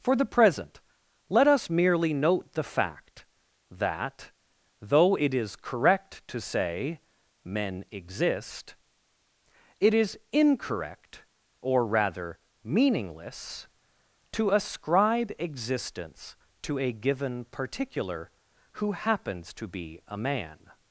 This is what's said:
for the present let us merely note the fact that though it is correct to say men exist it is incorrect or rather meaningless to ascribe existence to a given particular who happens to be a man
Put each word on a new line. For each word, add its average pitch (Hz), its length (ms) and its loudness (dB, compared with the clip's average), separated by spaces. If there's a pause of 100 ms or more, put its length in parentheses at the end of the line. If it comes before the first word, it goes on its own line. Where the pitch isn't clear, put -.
for 262 140 2
the 247 100 2
present 170 560 4 (480)
let 233 180 6
us 285 220 4
merely 170 420 2
note 151 420 0
the 151 100 -2
fact - 640 -4 (440)
that 92 600 -4 (500)
though 156 340 6
it 147 180 0
is 113 220 -2
correct - 720 -2
to 120 140 -6
say 104 600 -2 (420)
men 98 480 -6
exist 101 840 -4 (1040)
it 202 140 4
is 220 240 0 (140)
incorrect 117 920 0 (360)
or 127 240 4
rather 92 540 0 (240)
meaningless 117 1040 -2 (640)
to 220 180 0
ascribe 202 880 2
existence 120 1000 -6 (280)
to 143 160 -4
a 131 140 -2
given 123 520 -2
particular 107 840 -6 (500)
who 208 120 -2
happens 104 600 -4
to 110 140 -10
be 85 400 -10
a 104 100 -10
man 104 540 -6 (180)